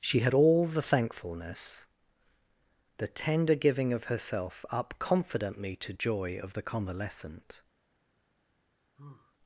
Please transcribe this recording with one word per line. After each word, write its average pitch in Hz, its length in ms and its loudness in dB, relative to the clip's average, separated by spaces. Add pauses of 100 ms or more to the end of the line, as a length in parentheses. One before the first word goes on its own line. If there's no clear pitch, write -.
She - 180 2
had 123 140 4
all 160 320 8
the 160 160 -2
thankfulness, 90 1040 -2 (1120)
the 110 100 -4
tender 160 460 2
giving 135 400 2
of 117 120 -4
herself 104 680 -4
up - 260 -4
confidently 101 800 -2
to - 180 -10
joy 95 500 -2
of 98 120 -10
the 107 80 -4
convalescent. 95 1000 -6 (1800)